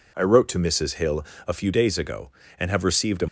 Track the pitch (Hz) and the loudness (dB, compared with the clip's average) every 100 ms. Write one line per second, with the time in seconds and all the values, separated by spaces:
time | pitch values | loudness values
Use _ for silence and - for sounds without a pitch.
0 | _ - 95 120 - 90 85 - 73 - | _ -2 6 6 4 -2 -2 -2 -4 -2
1 | 80 76 73 - - 87 98 117 117 92 | -2 -2 -8 -12 -8 -4 0 2 0 0
2 | - 50 - _ - - 90 98 92 - | -6 -10 -14 _ -20 -8 -2 0 0 0
3 | 110 92 82 | -2 -2 -2